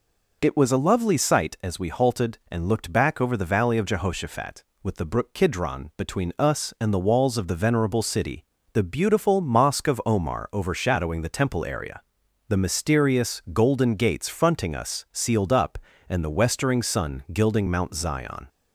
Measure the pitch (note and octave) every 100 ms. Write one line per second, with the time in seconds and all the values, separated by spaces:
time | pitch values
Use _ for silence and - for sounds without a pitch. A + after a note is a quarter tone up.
0 | _ _ _ _ D3+ - C3 C3 D#3 A#3
1 | A3+ D#3+ - C3+ D#2 - F#2 - F2 -
2 | B2 - A#2 - _ E2+ E2+ A2 - G2
3 | C#3+ - B2 A#2+ E2+ G2 A#2+ A2+ G2 G2+
4 | F#2 E2 E2 - - - _ _ G2 -
5 | E2 A2+ - - F#3 F#2+ D#2+ C2 C#2+ -
6 | F#2+ G2+ F2 - D3 D3 - - A2 G2
7 | F#2 A#2+ C3+ A#2 F2 E2+ A2 A#2 A2 A2+
8 | - G#2+ D2+ B1+ _ _ _ A#2 F2+ B2+
9 | G#3 G#3 - G3 D#3 A#2 C#3 - - A2+
10 | - G#2+ D2+ A#1 - G#2 F2+ E2 B2 A#2
11 | E2+ E2 D#2+ - C#3 F2 C#2 C2+ - -
12 | _ _ _ _ _ G2 F#2 - - D3+
13 | C#3+ B2+ A#2 - - E2+ A#2+ C3 B2 G2+
14 | A#2 D#2 - - E3 E3 F2+ C#2 A1 -
15 | - - - A2+ F#2+ B2+ D#2+ - - _
16 | _ F#2 D#2 D#2 A#2+ - C3 B2 A2 -
17 | D2+ C2+ - F2 A2 G#2+ F#2+ F2+ F2+ D#2
18 | E2+ C2+ A#1 - - _ _